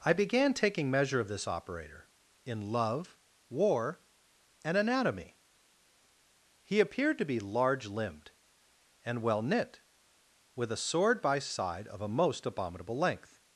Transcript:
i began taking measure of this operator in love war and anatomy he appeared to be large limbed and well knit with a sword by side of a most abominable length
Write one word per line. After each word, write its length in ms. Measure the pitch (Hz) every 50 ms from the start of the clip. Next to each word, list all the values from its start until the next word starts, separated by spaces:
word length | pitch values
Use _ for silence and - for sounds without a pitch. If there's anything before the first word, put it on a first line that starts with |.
| -
i 100 | 147 175
began 420 | 180 208 202 - 247 277 285 262
taking 340 | - - 208 202 180 147 131
measure 300 | 131 135 143 127 131 123
of 80 | 110
this 200 | 98 104 95 -
operator 600 | 110 90 85 - - 87 82 78 76 76 76 - _ _ _ _ _ _ _ _
in 280 | 127 117 110 101 101
love 480 | 113 120 113 107 113 151 180 - - _ _ _ _ _ _ _
war 520 | 117 139 196 214 165 117 113 139 175 - _ _ _ _ _ _ _ _ _ _ _ _ -
and 100 | 151 175
anatomy 640 | 202 208 226 254 269 247 165 107 92 80 - _ _ _ _ _ _ _ _ _ _ _ _ _ _ _ _ _ _ _ _ _ _ _ _ _ _ _
he 160 | - 190 214
appeared 400 | 196 208 - - 277 302 311 302
to 60 | 220
be 140 | 147 127 113
large 460 | 101 98 104 120 127 131 135 131 110
limbed 460 | 104 101 113 110 98 78 76 - - _ _ _ _ _ _ _ _ _ _ _ _ _ _ _
and 160 | 117 120 120
well 220 | 110 117 110 107 110
knit 380 | 131 208 247 - - - - _ _ _ _ _ _ _ _ _ _ _ _ _ _ _
with 160 | 123 120 110
a 60 | 113
sword 440 | - - - - 165 190 226 240 202
by 160 | - 143 139
side 500 | 143 135 - - - 98 90 85 90 107
of 140 | - 98 92
a 60 | 104
most 400 | 104 107 139 180 156 117 - -
abominable 500 | 123 - - 95 87 87 90 90 110 117
length 440 | 131 175 175 110 - - - - _ _ _ _